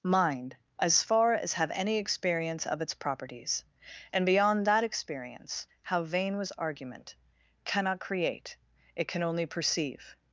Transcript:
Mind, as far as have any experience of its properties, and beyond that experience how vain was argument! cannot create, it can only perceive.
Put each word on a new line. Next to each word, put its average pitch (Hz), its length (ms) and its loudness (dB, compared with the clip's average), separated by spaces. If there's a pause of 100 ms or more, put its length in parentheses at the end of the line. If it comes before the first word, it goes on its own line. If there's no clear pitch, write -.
Mind, 156 520 2 (240)
as - 240 4
far 226 320 4
as - 180 -2
have 160 180 0
any 208 260 0
experience 165 680 -2
of 156 160 -2
its 156 140 -4
properties, 127 680 -4 (500)
and 185 120 2
beyond 202 400 6
that 214 200 6
experience - 840 -8 (160)
how 175 200 0
vain 185 340 0
was 202 160 -4
argument! 139 640 -8 (500)
cannot 190 340 0
create, 170 580 -2 (380)
it 170 140 -2
can 175 140 -2
only 170 220 0
perceive. 156 720 -4 (180)